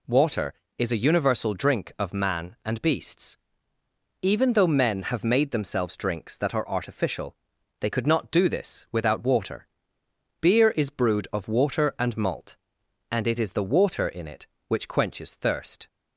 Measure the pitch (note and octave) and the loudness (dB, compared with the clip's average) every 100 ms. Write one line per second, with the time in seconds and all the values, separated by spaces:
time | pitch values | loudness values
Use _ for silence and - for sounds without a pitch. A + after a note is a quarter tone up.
0 | - B2 D#3 - D2 _ _ - A2+ A#2 | 4 4 4 0 -4 _ _ -4 -2 2
1 | B2 E3+ C#3 B2 A2+ G2 C#3 A#2+ - - | 2 4 2 0 -2 0 0 0 -4 -6
2 | G2 G2 G2 E2+ F2 - A2 A2+ D#3+ A#2 | -4 -2 -2 -2 -6 -10 -6 -2 -2 -2
3 | - - - - _ _ _ _ _ _ | -6 -10 -10 -10 _ _ _ _ _ _
4 | _ _ F#3+ G#3 B3+ A3 F3 C#3+ B2 G2 | _ _ 0 4 4 4 4 4 4 0
5 | F#2 A#2 A#2 B2+ D3 A2+ G#2 G2 F2+ - | -4 -2 2 2 2 -2 -2 -4 -4 -2
6 | F#2+ E2+ - - G2+ A2+ G#2+ F#2+ E2+ - | -4 -4 -8 -6 -4 -2 -2 -4 -4 -6
7 | D#3+ - D2 _ _ _ _ _ G#2+ - | -4 -4 -8 _ _ _ _ _ -2 0
8 | B2+ D#3+ - E3 F#3 E2 - - - A2+ | 0 0 2 2 2 -2 -6 -10 -4 -2
9 | A2 A2+ A#2 A#2+ F#2 - _ _ _ _ | 0 0 0 0 -2 -12 _ _ _ _
10 | _ _ _ _ E3+ A3 A3 G#3+ C#3+ - | _ _ _ _ 2 6 4 2 -2 2
11 | A#2+ G#2 G2 G#2 G#2 A2 C#3 - D3+ - | 2 2 0 -6 -2 0 0 2 0 0
12 | B2 A2 G2+ D2 - - _ _ _ _ | -4 0 -2 -4 -14 -20 _ _ _ _
13 | _ A#2 A2 A2+ G#2+ - G2 D3 G3 - | _ -2 0 -2 -2 -2 0 2 2 0
14 | F2+ F2+ D#2 C#2+ - _ _ D#3 - - | -4 -4 -12 -12 -20 _ _ -2 0 0
15 | G#2 - D#2+ - A#2+ D2+ - - - _ | -2 -4 -10 -4 -2 -2 -6 -10 -14 _
16 | _ | _